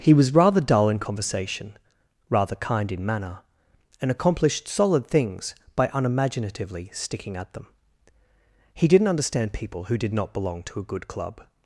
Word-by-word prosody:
He 155 - +9
was 140 -2 +5
rather 190 +4 +7
dull 105 -6 +4
in 105 - +1
conversation, 105 0 -5 0.5
rather 100 -1 +1
kind 105 -4 -2
in 95 0 -6
manner, 95 -4 -5 0.6
and 135 - -1
accomplished 150 +1 +1
solid 180 - +2
things 115 - -1 0.2
by 130 0 +2
unimaginatively 125 -9 -3
sticking 100 -2 -7
at 90 - -11
them. - - -14 1.1
He 165 - +3
didn't 190 +4 +7
understand 130 - -1
people 105 -5 -9
who 115 +5 -2
did 110 -1 -3
not 105 -3 -3
belong 90 -3 -5
to 105 - -9
a 100 - -10
good 95 -2 -7
club. - - -9
110 Hz, 160 wpm, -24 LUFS, 100-140 Hz, 1.1 s, He